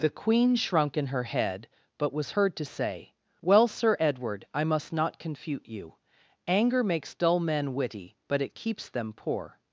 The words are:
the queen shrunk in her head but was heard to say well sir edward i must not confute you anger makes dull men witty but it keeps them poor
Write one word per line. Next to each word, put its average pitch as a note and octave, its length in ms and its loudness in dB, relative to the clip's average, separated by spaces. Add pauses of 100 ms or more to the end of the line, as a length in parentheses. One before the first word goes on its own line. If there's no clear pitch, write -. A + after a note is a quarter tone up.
the D#3 80 2
queen A#3+ 460 2
shrunk D#3 420 0
in C#3+ 160 0
her B2 120 0
head A2 420 -2 (320)
but D3 120 0
was C#3+ 200 -4
heard G3 260 2
to - 80 -6
say G#2+ 520 -6 (260)
well G3+ 260 6
sir A3 320 2
edward B2+ 540 -2
i D3 100 0
must D#3 300 0
not D#3+ 260 -2
confute D3+ 480 -6
you G2+ 280 -10 (520)
anger A#3 380 2
makes E3+ 280 -2
dull F3 280 2
men D3+ 320 0
witty A2+ 420 -4 (140)
but C#3 120 0
it C3+ 140 -4
keeps - 320 -6
them A2 240 -4
poor G#2 480 -6 (140)